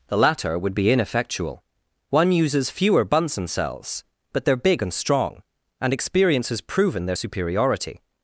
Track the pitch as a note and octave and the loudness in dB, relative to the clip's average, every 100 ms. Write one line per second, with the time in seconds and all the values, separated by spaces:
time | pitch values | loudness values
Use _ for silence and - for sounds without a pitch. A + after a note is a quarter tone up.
0 | _ G#2 C3 D#3 F2+ E2+ F#2+ G2+ G2 B2+ | _ 2 2 2 -2 -2 -2 2 2 2
1 | G2+ A#2 - - D#2+ C2 _ _ _ _ | 0 -4 -4 -6 -6 -8 _ _ _ _
2 | _ D3 F3 F3 D#3 C#3+ C3 - G3+ E3 | _ 2 4 2 2 0 -2 -2 2 2
3 | G2+ D3+ E3 - F2 - D2 B1 - - | 2 0 0 -4 -4 -4 -4 -6 -12 -12
4 | _ _ _ C#3+ - B2+ F#3+ E3 F#2 - | _ _ _ -2 0 2 2 0 -2 -4
5 | - C#3 G#2 - _ _ _ _ B2+ C3 | -2 0 -2 -6 _ _ _ _ -4 -2
6 | - F#3 F#3+ C3+ - A2+ - - G3+ G#2+ | 0 2 2 2 -2 -6 -4 0 0 0
7 | F2+ F2+ F#2 G2+ F2 F#2+ C3 A#2 - - | -4 -4 -4 -4 -2 0 0 0 -6 -12
8 | _ _ | _ _